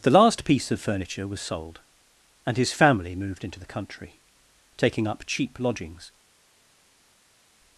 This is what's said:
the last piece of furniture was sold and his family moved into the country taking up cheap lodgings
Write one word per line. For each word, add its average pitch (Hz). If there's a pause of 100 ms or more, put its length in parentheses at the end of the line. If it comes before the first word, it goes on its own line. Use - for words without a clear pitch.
the 135
last 196
piece 139
of 107
furniture 98
was 98
sold 82 (640)
and 117
his 123
family 98
moved 98
into 92
the 92
country - (560)
taking 113
up 107
cheap -
lodgings 95 (1700)